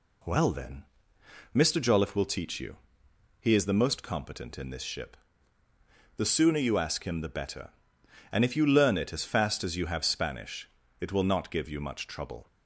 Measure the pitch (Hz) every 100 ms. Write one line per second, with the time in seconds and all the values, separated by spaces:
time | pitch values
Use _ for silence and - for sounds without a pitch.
0 | _ _ - 107 156 71 64 67 - _
1 | _ _ - - - 123 160 170 120 101
2 | 101 101 98 - 82 - 57 - _ _
3 | _ _ _ _ 120 107 92 101 131 -
4 | - 82 65 - 62 - 65 65 - -
5 | 60 - _ _ _ _ _ _ _ _
6 | _ - 131 - 160 156 123 101 82 -
7 | 92 82 78 76 69 67 - _ _ _
8 | _ - - 101 123 151 147 139 139 90
9 | 73 80 - 117 104 - 92 85 82 85
10 | - - 80 62 50 - - _ _ _
11 | 87 98 95 92 - 82 78 73 71 -
12 | - - 67 60 - _